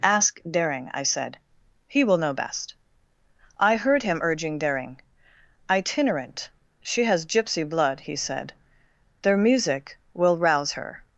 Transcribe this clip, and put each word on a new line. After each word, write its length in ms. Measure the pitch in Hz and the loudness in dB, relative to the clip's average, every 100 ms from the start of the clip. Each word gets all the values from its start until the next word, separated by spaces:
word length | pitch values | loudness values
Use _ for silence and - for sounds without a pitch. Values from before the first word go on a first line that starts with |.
"Ask 360 | 196 208 208 - 170 | 2 2 0 -2 -4
Dering," 400 | 170 165 135 131 | -2 -2 -4 -8
I 80 | 139 | -4
said; 340 | 139 139 123 - _ _ _ _ _ | -4 -4 -6 -10 _ _ _ _ _
"he 160 | 285 | 0
will 140 | 247 180 | 4 2
know 160 | 156 | 2
best." 400 | 131 117 - - _ _ _ _ _ _ _ _ - | -2 -6 -8 -12 _ _ _ _ _ _ _ _ 0
I 160 | 208 | 2
heard 260 | 220 240 285 | 4 2 2
him 180 | 214 165 | 2 0
urging 360 | 165 156 160 151 | 0 -2 -4 -2
Dering. 440 | 151 135 127 135 _ _ _ _ _ _ - | -2 -2 -6 -16 _ _ _ _ _ _ -2
Itinerant 800 | 190 185 - 277 156 127 - - _ _ _ | -2 0 0 0 0 -6 -14 -16 _ _ _
"She 240 | - - | -6 -2
has 220 | 233 180 | 2 0
gypsy 440 | 160 220 220 - 151 | 2 -2 0 -4 -2
blood," 300 | 165 143 135 | 0 0 0
he 160 | - | -8
said; 380 | 147 - 139 139 _ _ _ _ _ _ _ | -8 -6 -6 -10 _ _ _ _ _ _ _
"their 140 | 196 202 | 2 4
music 600 | 220 262 170 135 - - _ | 4 4 2 -4 -6 -20 _
will 240 | - 175 170 | 0 2 4
rouse 340 | 170 143 143 | 4 2 0
her." 300 | - - - - | -8 -12 -14 -20